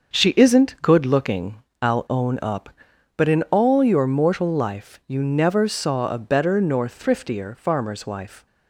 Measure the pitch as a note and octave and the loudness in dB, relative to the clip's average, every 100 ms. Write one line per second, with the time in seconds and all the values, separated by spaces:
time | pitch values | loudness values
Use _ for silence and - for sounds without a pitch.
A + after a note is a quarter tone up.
0 | _ - F#3+ - B3+ B3 C4+ - - E3 | _ 0 2 6 6 6 2 0 2 4
1 | C3 C#3 - F#2+ F2+ G#2+ _ _ A#2+ A#2 | 4 0 0 -6 -6 -12 _ _ -2 -2
2 | - B2+ B2 B2+ A2 G2+ - _ _ _ | -2 -2 -2 -4 -6 -8 -10 _ _ _
3 | _ - D#3 D#3+ - G3 A#3+ C4+ C4 E3 | _ -2 0 0 0 2 2 2 2 2
4 | C3 C3+ D#3 F#3 E3+ D#3+ A2 G2+ - - | 0 0 0 0 -4 -2 -4 -8 -16 -20
5 | - C3+ C#3 C#3+ E3 G#3 G#3+ - D#3 C3 | -10 -6 -2 0 0 0 -2 -4 -4 -4
6 | A#2+ A#2 A2 C#3 D#3+ G3+ F3+ C3 A#2+ - | -4 -6 -2 -2 0 0 0 0 -4 -6
7 | - B3+ - G#2 G2 A#2+ - D#3 G#2+ G#2 | -4 -4 -4 -8 -8 -8 -4 -4 -4 -8
8 | - G2 F#2+ - _ _ | -10 -10 -12 -20 _ _